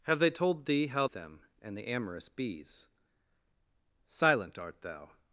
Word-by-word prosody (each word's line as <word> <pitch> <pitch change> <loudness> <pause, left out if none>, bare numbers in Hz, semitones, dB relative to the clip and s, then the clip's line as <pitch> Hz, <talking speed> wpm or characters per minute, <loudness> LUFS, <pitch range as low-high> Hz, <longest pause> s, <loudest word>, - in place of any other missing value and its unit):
Have 160 0 +4
they 165 +1 +6
told 170 -3 0
thee 145 +1 +3
how 140 0 +1
them, 80 - -14 0.2
and 105 -1 -11
the 105 - -10
amorous 110 -8 -5
bees?' 115 - -9 1.2
Silent, - - +3
art - - -12
thou - - -12
130 Hz, 145 wpm, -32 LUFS, 100-155 Hz, 1.2 s, they